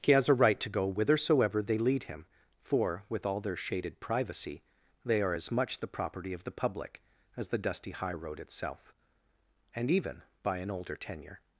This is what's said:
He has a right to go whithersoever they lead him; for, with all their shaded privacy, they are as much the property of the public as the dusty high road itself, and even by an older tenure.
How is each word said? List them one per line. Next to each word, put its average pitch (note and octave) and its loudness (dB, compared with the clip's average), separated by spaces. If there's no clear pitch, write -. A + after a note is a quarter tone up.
He D3 8
has C3+ 6
a C#3+ 8
right A#2+ 6
to - -4
go G2 0
whithersoever G#2+ 4
they G#2+ 0
lead B2 0
him; D#2 -10
for, G2 0
with G#2+ -4
all G2+ 0
their G2+ -4
shaded F2 -4
privacy, G2 -4
they A2 2
are F#2 2
as E2+ -2
much A#2+ -2
the G#2+ -6
property F#2 -6
of F2 -10
the G2+ -8
public - -4
as A#2 -4
the A#2 -2
dusty F#2+ -4
high F2+ -4
road D#2 -6
itself, - -8
and A#2+ -2
even D#2 -2
by F#2 0
an F#2+ -4
older F2 -6
tenure. - -12